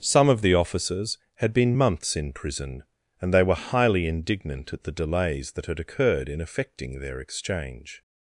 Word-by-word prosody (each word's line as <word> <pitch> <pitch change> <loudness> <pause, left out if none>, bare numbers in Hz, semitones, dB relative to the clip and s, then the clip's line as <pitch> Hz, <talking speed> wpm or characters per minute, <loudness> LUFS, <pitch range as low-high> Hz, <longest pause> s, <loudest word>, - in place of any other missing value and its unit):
Some 140 -1 +7
of 125 -5 +5
the 95 -3 +6
officers 90 +4 0 0.2
had 110 -2 0
been 125 0 +4
months 120 - +2
in 75 -3 -4
prison, 65 -1 -8 0.4
and 90 +1 -2
they 95 -1 +8
were 95 0 +4
highly 100 -1 +2
indignant 80 -3 -4
at - - -10
the 75 - -7
delays 80 -4 -2
that - - -9
had - - -5
occurred 65 +1 0
in 75 +3 -6
effecting 65 -5 -7
their 65 -2 -8
exchange. 65 -1 -7
85 Hz, 175 wpm, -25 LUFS, 70-105 Hz, 0.4 s, they